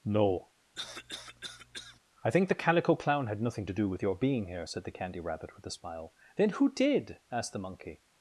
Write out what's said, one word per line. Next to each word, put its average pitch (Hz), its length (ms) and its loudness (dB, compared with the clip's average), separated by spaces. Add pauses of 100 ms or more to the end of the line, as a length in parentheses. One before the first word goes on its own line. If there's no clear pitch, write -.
"No, 104 440 2 (1800)
I 110 60 2
think 185 200 4
the 190 60 2
Calico 170 400 4
Clown 143 320 0
had 104 140 -4
nothing 113 240 -2
to 98 80 -6
do 104 160 2
with 92 140 -2
your 98 120 2
being 123 340 0
here," 87 180 -8
said 90 180 -8
the 90 80 -8
Candy 90 300 -8
Rabbit 80 340 -8
with - 100 -20
a 92 60 -8
smile. 82 420 -10 (220)
"Then 208 140 4
who 269 240 2
did?" 254 460 0 (120)
asked 120 220 -4
the 110 60 -4
Monkey. 92 420 -10 (200)